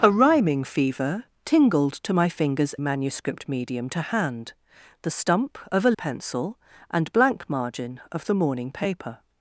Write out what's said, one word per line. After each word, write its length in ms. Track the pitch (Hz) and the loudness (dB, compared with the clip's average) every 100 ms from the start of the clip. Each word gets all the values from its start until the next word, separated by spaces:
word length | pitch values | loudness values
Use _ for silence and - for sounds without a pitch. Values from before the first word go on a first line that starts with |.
A 60 | 214 | 4
rhyming 540 | 202 277 320 175 139 | 6 6 6 4 0
fever 600 | 131 - 135 127 135 196 - _ | -2 0 0 0 -4 -4 -10 _
tingled 480 | - 320 269 165 143 - | 2 6 6 6 2 -2
to 80 | - | -2
my 140 | 180 175 | 2 2
fingers' 460 | - 147 139 143 - | 2 0 2 -2 -2
manuscript 680 | 143 139 135 - - - - | -4 -2 -4 -4 -8 -8 -6
medium 420 | 131 123 123 127 | -6 -4 -6 -4
to 120 | 175 | -6
hand, 520 | 156 226 156 117 117 - _ - - _ | -4 -2 -2 -6 -12 -20 _ -20 -20 _
the 80 | 165 | -8
stump 480 | - - 180 269 - - | -6 0 0 0 -8 -4
of 140 | 190 240 | 0 2
a 60 | 220 | 0
pencil, 640 | 156 120 - 127 160 240 _ - - | -4 -8 -6 -6 -6 -8 _ -20 -4
and 200 | 170 156 | -2 0
blank 380 | 226 262 - - | 2 2 0 -6
margin 500 | 139 123 - 123 127 - | -4 -4 -6 -10 -10 -10
of 140 | 160 - | -8 -2
the 100 | 202 | 0
morning 340 | 156 127 123 | 0 0 -6
paper. 520 | - 202 180 120 120 _ _ | -6 -6 -4 -10 -14 _ _